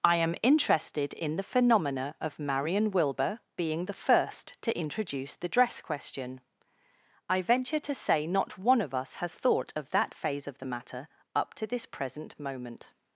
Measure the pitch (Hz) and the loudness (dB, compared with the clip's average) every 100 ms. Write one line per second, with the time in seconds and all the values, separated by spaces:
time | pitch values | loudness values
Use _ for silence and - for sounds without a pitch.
0 | 175 170 165 170 247 302 - 160 - - | 4 4 2 2 4 4 4 2 0 -2
1 | 143 - 151 165 190 254 247 220 151 135 | -4 -2 -2 -2 0 2 6 4 2 -2
2 | 135 - 156 - 143 135 151 196 214 190 | -6 -4 -6 -4 -2 0 0 0 2 2
3 | 147 131 143 220 _ - 165 156 180 196 | 2 2 -2 -2 _ -4 -2 -2 -4 -4
4 | - 208 139 - - - - - 156 - | 4 4 4 -6 -14 -6 -4 -2 -4 -4
5 | 202 139 135 - 175 240 247 - - 143 | -4 -4 -6 -6 0 2 2 0 -6 -4
6 | - - 127 127 _ _ _ _ _ _ | -4 -6 -8 -10 _ _ _ _ _ _
7 | _ _ - 185 180 254 254 302 - 277 | _ _ -2 -2 2 2 2 -2 -2 -4
8 | - 156 160 190 - - 202 254 151 131 | 2 2 2 0 0 -2 4 4 4 -2
9 | 131 - 175 - - 143 - 156 139 185 | -4 -6 -6 -2 2 2 0 -6 0 0
10 | - - 160 143 139 127 131 123 - 127 | 0 -4 -4 -4 -6 -8 -6 -6 -6 -10
11 | 151 _ _ 147 - - 214 247 - - | -10 _ _ -2 -2 -6 -4 -4 -6 -4
12 | 135 - 156 - 143 131 123 113 - _ | -4 -4 -10 -8 -6 -6 -8 -10 -16 _
13 | _ | _